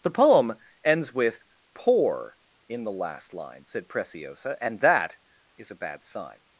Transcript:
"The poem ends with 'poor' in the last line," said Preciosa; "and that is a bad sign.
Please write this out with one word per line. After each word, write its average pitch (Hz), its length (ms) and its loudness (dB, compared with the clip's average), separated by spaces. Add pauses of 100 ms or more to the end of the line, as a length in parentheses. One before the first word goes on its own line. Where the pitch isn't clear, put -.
"The 170 80 0
poem 180 420 6 (300)
ends 156 300 2
with 120 300 0 (300)
'poor' 101 640 0 (320)
in 117 140 -8
the 107 80 -6
last 87 420 -8
line," 71 320 -14
said 95 240 -10
Preciosa; 85 720 -8
"and 113 180 -6
that 135 380 2 (380)
is 113 140 -20
a 98 120 -14
bad 73 220 -10
sign. 69 360 -14 (200)